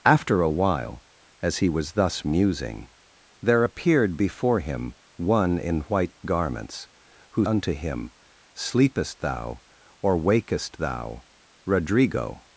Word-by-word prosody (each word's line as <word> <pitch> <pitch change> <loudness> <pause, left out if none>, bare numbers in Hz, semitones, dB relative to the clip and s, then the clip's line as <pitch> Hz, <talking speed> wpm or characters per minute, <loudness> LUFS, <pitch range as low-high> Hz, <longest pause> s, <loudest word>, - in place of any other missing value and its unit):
After 130 -10 +6
a 80 - +3
while, 90 +4 -1 0.4
as - - 0
he 95 - +3
was 80 0 -3
thus 95 -5 0
musing, 85 0 0 0.5
there 120 +2 +5
appeared 120 - +3
before 110 +3 +1
him 60 -7 -7 0.2
one 90 -1 +2
in 85 -2 -2
white - - -1
garments, - - -3 0.4
who - - +2
unto 110 -3 +1
him, - - -7 0.4
"Sleepest 130 +2 +1
thou 60 -2 -5 0.4
or 95 -2 +3
wakest 100 +7 0
thou, - - -6 0.4
Rodrigo?" 100 +7 +1
95 Hz, 120 wpm, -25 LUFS, 80-110 Hz, 0.5 s, After